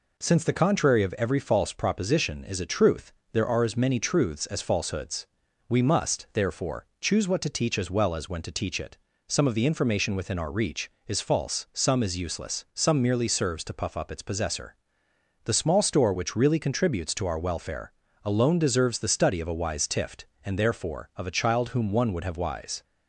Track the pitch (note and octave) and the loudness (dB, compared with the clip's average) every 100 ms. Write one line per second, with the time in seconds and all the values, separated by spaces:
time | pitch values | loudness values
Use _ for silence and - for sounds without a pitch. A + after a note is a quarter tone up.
0 | _ _ - E3+ - - F3+ G3+ C#3+ A#2+ | _ _ 2 2 2 2 2 4 6 6
1 | F#2+ - A#2 C#3 - G#2+ E2+ - G2+ - | 4 0 0 0 2 2 2 -2 -2 -2
2 | F#2+ D#3 - D2 C2+ F#2 E2 - G#3+ G2 | 0 0 0 -6 -8 -8 -6 4 4 4
3 | - _ _ A2+ A2 A#2 A#2 A#2 C3 B2 | -8 _ _ 0 2 2 2 2 0 0
4 | - F3+ G2 D2 - G2+ - F#2 - D#2 | 0 2 2 -2 -6 -6 0 0 0 -6
5 | B1+ - - _ _ _ _ B2 B2+ D#3 | -6 -10 -12 _ _ _ _ 2 4 2
6 | - - - - F#2+ - F2 A#1+ _ _ | 0 -6 -4 -2 -2 -2 -6 -8 _ _
7 | - G#3 F#3 F#3 D3+ - A#2+ A2+ F2+ F#2+ | 0 2 2 0 -2 -2 -2 -2 -2 2
8 | G2 D#2+ D2+ E2+ - - F#2+ - D2 - | 2 0 -6 -8 -6 -4 -4 -4 -10 -16
9 | _ _ _ - C#3+ A2 B2+ E3 C3 G2+ | _ _ _ 2 2 2 2 2 0 2
10 | - F#2+ F2+ F2 D#2+ F2 G2+ - - _ | 0 -2 -2 -4 -2 -2 -2 -4 -10 _
11 | - G2+ - B2+ C2 - - - - C3 | -6 -6 0 0 0 -8 -8 -2 0 2
12 | G2+ F2 E2+ - - - - - - D3+ | 0 -2 -6 -8 -8 -10 -10 -2 0 2
13 | B2 B2 A#2 - F#2+ D#2+ - - F2+ - | 2 2 0 0 -2 -4 -10 -6 -6 -6
14 | D#2 D#2+ - G2+ G2 - A#1+ _ _ _ | -8 -10 -6 -4 -2 -4 -10 _ _ _
15 | _ _ _ _ - A2 D3+ F#3+ - D#3+ | _ _ _ _ -2 0 2 2 4 4
16 | A2+ F2+ F2 G#2+ C#3 D#3 C#3+ B2+ F#3 G#2 | 4 2 -2 2 2 2 0 0 2 0
17 | D#2+ - F#2 D#2+ F2 E2 - C2+ G#1 _ | -4 -4 -2 0 -2 -4 -6 -8 -10 _
18 | _ _ G#2+ G#2 C3 F3 D3+ A#2+ B2+ A2+ | _ _ -2 4 4 4 2 4 2 0
19 | G#2+ - D#3 F2 D#2+ E2 E2 D#2 - - | -2 2 2 2 -4 -2 -4 -4 -2 -2
20 | D2+ - - _ G2+ F#2+ A2+ A2+ E2+ C2+ | -4 -10 -20 _ -6 0 0 0 -6 -8
21 | B1 - F2+ - A#2 A#2 A#2+ B2 G#2+ G#2+ | -10 -8 -6 -2 0 0 0 -2 0 2
22 | B2 F2 F#2 E2 E2+ A#1 - - _ _ | 0 -2 -4 -4 -4 -4 -10 -12 _ _